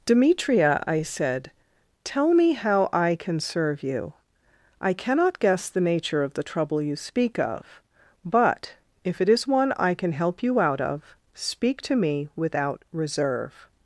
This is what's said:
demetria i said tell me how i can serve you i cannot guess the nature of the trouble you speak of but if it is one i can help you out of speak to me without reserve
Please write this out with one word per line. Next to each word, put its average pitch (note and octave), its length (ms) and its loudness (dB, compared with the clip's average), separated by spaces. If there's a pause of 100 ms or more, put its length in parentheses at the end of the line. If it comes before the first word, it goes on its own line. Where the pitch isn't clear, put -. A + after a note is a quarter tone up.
demetria A#3+ 800 4
i D#3 160 -2
said C3+ 480 -4 (520)
tell D4+ 300 0
me E4+ 200 4
how G3+ 380 2
i E3+ 240 2
can E3 240 -4
serve D3+ 440 -2
you C3 300 -4 (680)
i F#3+ 140 -2
cannot D4+ 460 0
guess F#3 300 0
the F#3 120 -2
nature E3+ 420 0
of C#3 100 -4
the D#3 100 -4
trouble D3+ 380 -4
you D3 140 -4
speak A#3+ 420 -2
of - 440 -6 (440)
but G3 500 0 (280)
if F3+ 180 -4
it F#3 80 2
is A#3 180 4
one C4+ 260 2
i F3+ 200 0
can F3 200 -2
help E3+ 280 -2
you B3 180 0
out D3 220 0
of C#3+ 340 -6 (180)
speak - 500 -4
to C#4+ 120 -2
me D3 400 0
without D3 560 -4
reserve C#3+ 760 -4 (180)